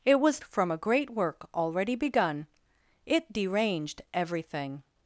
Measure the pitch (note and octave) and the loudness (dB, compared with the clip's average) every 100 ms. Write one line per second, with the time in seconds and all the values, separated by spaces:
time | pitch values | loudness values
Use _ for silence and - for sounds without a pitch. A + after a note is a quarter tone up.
0 | - C#4 D4+ C#4+ - - F3+ D#3+ G#3 B3+ | 4 6 4 2 -4 0 0 0 0 0
1 | C#4+ A3 E3+ - - E3+ E3 E3+ G3 B3 | 0 -2 -2 -2 -8 -2 -2 0 -2 -2
2 | C#4+ A#3+ F3 D3 D3+ _ _ _ _ _ | 0 2 2 -2 -10 _ _ _ _ _
3 | - D#4+ E4 G#3+ F#3+ G3+ A3 F3 D3+ - | 0 0 0 -4 0 2 0 0 -4 -10
4 | - F3+ E3+ E3+ D#3+ D3+ C#3 C#3+ _ _ | -6 -4 -2 -4 -4 -6 -6 -10 _ _